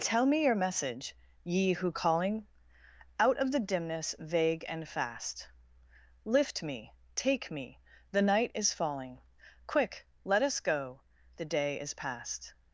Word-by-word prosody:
Tell 230 +3 +4
me 300 +3 +4
your 250 -4 +6
message, 145 - -1 0.3
Ye 185 +2 +2
who 180 0 -1
calling 185 +7 +1 0.7
Out 265 - +6
of 270 -1 +1
the 290 - +2
dimness 165 -7 -2
vague 160 0 +1
and 160 -1 -6
fast; 120 -5 -4 0.8
Lift 270 -4 +2
me, 135 -8 -7 0.2
take 270 -8 +1
me, 140 - -8 0.3
the 200 0 +4
night 205 +4 +4
is 210 -2 +4
falling; 135 -6 -4 0.5
Quick, - - 0 0.2
let 200 +2 +4
us 280 -1 +2
go, 135 -3 -2 0.4
the - - -6
day 145 -3 -1
is 145 0 -5
past. - - -6
175 Hz, 140 wpm, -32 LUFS, 150-215 Hz, 0.8 s, your